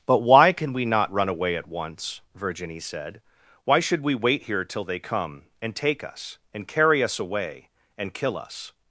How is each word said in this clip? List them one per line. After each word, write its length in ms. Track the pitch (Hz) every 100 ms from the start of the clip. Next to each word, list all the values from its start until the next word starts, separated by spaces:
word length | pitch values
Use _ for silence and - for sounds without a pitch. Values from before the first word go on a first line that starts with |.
"But 140 | - 123
why 340 | 120 135 170
can 200 | 180 151
we 120 | 127
not 260 | 120 110 98
run 180 | 98 95
away 260 | 85 90
at 120 | 85 -
once?" 540 | 82 80 80 - - _
Virginie 440 | 92 98 85 87 82
said. 420 | - 82 73 107 _ _ _ _
"Why 160 | - 147
should 220 | 165 170
we 140 | 143
wait 280 | 127 117 139
here 220 | - 101
till 180 | 90 110
they 160 | 92 90
come 440 | - 107 82 71 _ _
and 140 | 113
take 280 | 101 147 147
us 340 | - - - - _
and 140 | 107 98
carry 360 | 156 156 151
us 160 | 117 -
away 500 | 92 101 87 71 _ _ _ -
and 160 | 98
kill 240 | - 135 87
us?" 360 | - - - _ _